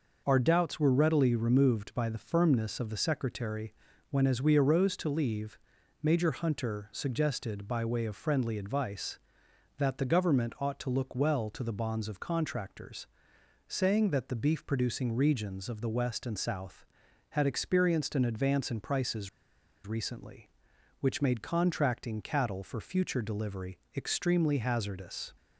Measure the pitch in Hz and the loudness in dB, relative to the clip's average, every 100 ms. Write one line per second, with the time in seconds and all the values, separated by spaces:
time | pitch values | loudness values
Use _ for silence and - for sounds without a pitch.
0 | _ _ - 131 123 170 170 - 147 127 | _ _ 2 4 4 2 2 2 2 4
1 | 156 160 127 117 117 127 139 113 - - | 4 4 4 4 4 6 4 2 -2 -4
2 | 117 110 - 170 175 123 110 - 113 107 | -4 -4 -2 2 4 4 0 -4 -6 -2
3 | - 151 131 - 113 107 110 _ _ _ | -4 -2 -4 -4 -6 -4 -8 _ _ _
4 | _ 139 135 120 147 151 139 165 190 - | _ 2 2 4 4 6 6 4 2 0
5 | 156 147 135 107 107 - _ _ _ _ | -2 0 0 -2 -6 -12 _ _ _ _
6 | 147 170 165 127 165 147 120 104 104 - | 0 2 2 0 -2 -2 -2 -4 -8 -6
7 | 139 120 151 - 117 101 101 120 117 120 | -4 0 0 -2 -6 -6 -4 -2 0 -2
8 | 113 101 - 139 117 107 98 139 113 101 | -2 -4 0 0 0 -2 -2 -4 -4 -6
9 | - - _ _ _ _ _ - 139 127 | -10 -12 _ _ _ _ _ -2 -2 0
10 | 127 170 180 135 117 - 143 139 - 127 | 2 2 4 2 2 -2 -4 -2 -2 -2
11 | 131 123 147 139 107 - 117 104 110 110 | -2 0 0 2 -2 -4 -4 -2 -2 -2
12 | 107 98 - 165 156 120 98 - - - | -4 -8 -4 -2 -2 -4 -8 -12 -14 -14
13 | - _ _ _ _ _ _ - 190 208 | -18 _ _ _ _ _ _ 0 2 4
14 | 214 143 - 120 139 160 - 135 123 - | 2 0 -2 0 0 0 -2 0 0 0
15 | 127 113 147 131 104 95 95 107 113 120 | -2 2 2 2 -2 -6 -6 -6 -2 -2
16 | 123 - 123 107 - 95 95 - _ _ | -2 -4 -6 -4 -4 -4 -8 -14 _ _
17 | _ _ _ - 139 135 - 180 180 160 | _ _ _ 0 0 0 0 2 4 2
18 | 143 139 123 110 135 139 - 113 - 135 | 0 0 0 2 2 2 0 -6 -2 -2
19 | 127 113 98 _ _ _ _ _ 101 113 | -2 -4 -8 _ _ _ _ _ -6 -4
20 | - 117 110 107 - _ _ _ _ _ | -4 -10 -12 -18 -20 _ _ _ _ _
21 | 135 - 139 120 - 170 180 - 139 120 | -2 0 0 0 -2 0 0 2 0 0
22 | 120 110 - 143 120 95 101 117 - 185 | -6 -6 -2 -2 -2 -4 -6 -10 -4 -2
23 | 180 131 107 107 107 98 92 92 _ - | 0 -2 -2 -4 -4 -4 -8 -10 _ -8
24 | - - 175 175 156 143 120 120 104 92 | -6 -2 0 2 2 2 0 -2 -2 -6
25 | 90 - - - _ | -10 -12 -12 -16 _